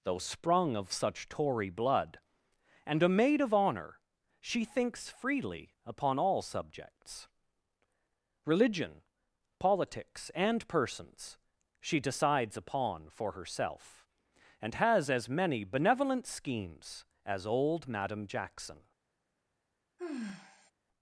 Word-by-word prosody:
Though 90 - -1
sprung 165 - +2
of 100 -3 -6
such - - -2
Tory 130 -10 -1
blood, 85 - 0 0.7
and 155 +3 +3
a 175 - +8
maid 245 +10 +6
of 275 -6 +2
honor, 200 -2 +2 0.4
she 235 -2 -1
thinks 245 +1 -2
freely 265 -1 -4
upon 135 -1 -1
all 185 +4 +3
subjects. 75 -2 -10 1.2
Religion, 155 - +2 0.6
politics, - - 0
and 215 +7 +1
persons, - - -3 0.4
she 160 - +1
decides 135 -4 +1
upon 105 - -4
for - - -5
herself, - - -7 0.5
and 110 +1 -6
has 215 -7 +4
as 125 -3 0
many 140 - +1
benevolent 250 - +3
schemes 100 - -7 0.2
as 100 0 -4
old 145 +7 +1
Madam 105 -2 -4
Jackson. 100 - -8
145 Hz, 105 wpm, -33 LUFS, -, 1.2 s, a